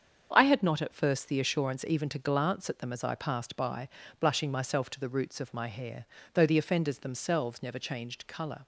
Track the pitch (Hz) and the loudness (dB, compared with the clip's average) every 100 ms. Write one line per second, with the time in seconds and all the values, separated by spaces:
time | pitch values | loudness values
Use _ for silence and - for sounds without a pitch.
0 | _ _ _ - 277 277 180 156 156 - | _ _ _ 6 8 6 4 2 -2 0
1 | 147 135 - 135 131 - 135 131 - 160 | 2 2 0 0 0 0 -2 -4 -2 0
2 | 147 139 143 143 160 196 - - 127 123 | 0 -4 0 2 2 0 -6 -6 -6 -4
3 | 123 120 - 123 - - 127 127 135 - | -4 -4 -4 -4 -6 -6 -4 -4 -10 -16
4 | - - 156 - 147 135 131 143 127 - | -20 0 2 2 -2 -4 -2 -2 -2 -6
5 | 131 131 127 - 131 120 117 104 120 117 | -4 -4 -4 -6 -10 -6 -8 -8 -10 -12
6 | - - - - 156 156 - 175 151 131 | -16 -20 -4 4 6 6 4 0 0 -4
7 | 135 127 - 165 120 117 123 123 - 127 | -8 -6 -2 0 -2 -6 -8 -8 -8 -8
8 | 120 - - - 156 135 | -8 -12 -14 -8 -8 -8